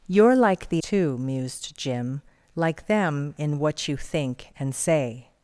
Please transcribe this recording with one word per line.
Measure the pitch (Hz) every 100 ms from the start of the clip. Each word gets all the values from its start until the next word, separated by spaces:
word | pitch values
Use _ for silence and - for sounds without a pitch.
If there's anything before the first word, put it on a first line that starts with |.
| -
"You're | 190 226
like | 262 226 185 -
the | 170
too," | - 202 165 123
mused | 131 131 127 - - -
Jim; | 139 123 120 139 _ _ _ 165
"like | 165 156 -
them | 214 180 143 143 147
in | 151 147
what | 151 - -
you | 139
think | - 160 135 123 - -
and | 135
say." | 131 - 156 123 120 - _